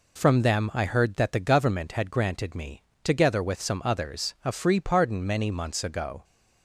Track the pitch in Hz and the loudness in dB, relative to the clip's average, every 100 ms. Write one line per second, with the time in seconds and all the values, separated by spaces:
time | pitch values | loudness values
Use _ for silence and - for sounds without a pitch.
0 | _ - 151 131 117 107 107 127 101 123 | _ 2 4 6 4 2 0 -2 0 2
1 | 117 101 113 110 92 139 131 92 78 - | 0 0 -2 -2 2 4 4 -2 -4 -6
2 | 98 127 101 87 95 87 73 71 _ _ | -4 -2 -2 -2 -8 -8 -12 -14 _ _
3 | - 143 151 104 92 92 - 95 120 113 | -2 4 4 2 -2 -4 -4 -2 0 -2
4 | 78 - - - 135 - 175 196 - 180 | -4 -6 -8 -6 -8 -2 0 0 2 2
5 | 147 98 95 107 107 92 82 - 90 78 | 2 0 -2 -2 -2 -2 -6 -6 -6 -6
6 | 73 - _ _ _ _ | -6 -10 _ _ _ _